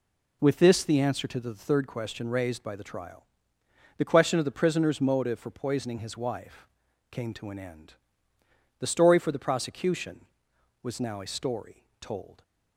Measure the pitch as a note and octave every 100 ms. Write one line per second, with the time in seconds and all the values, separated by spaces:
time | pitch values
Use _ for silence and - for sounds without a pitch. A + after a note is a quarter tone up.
0 | _ _ _ _ D3 - F3 F#3+ - C#3+
1 | C#3 C3+ - C3 A#2+ G#2 - C#3+ C3+ A#2+
2 | G#2+ - A#2 B2+ B2 A#2+ A2 G2+ A2+ G#2
3 | F2 F2+ _ _ _ _ _ _ - _
4 | D3 E3 D#3+ E3+ C#3 - E3 D#3 D#3 C#3
5 | C3+ C3+ B2 A2+ A#2 - C#3 C#3 B2 A#2
6 | G#2+ A2+ A#2+ G2+ - - - _ _ _
7 | _ - A#2 - G#2+ G2 F#2 D#2+ D#2 _
8 | _ _ _ _ _ _ _ _ B2+ -
9 | E3+ F3 - C#3 - B2+ - - F#3 E3+
10 | - F2+ _ _ _ _ _ _ B2 -
11 | A#2+ G#2 F#2+ - C#3 A2+ - - _ _
12 | - G2+ E2+ F2 _ _ _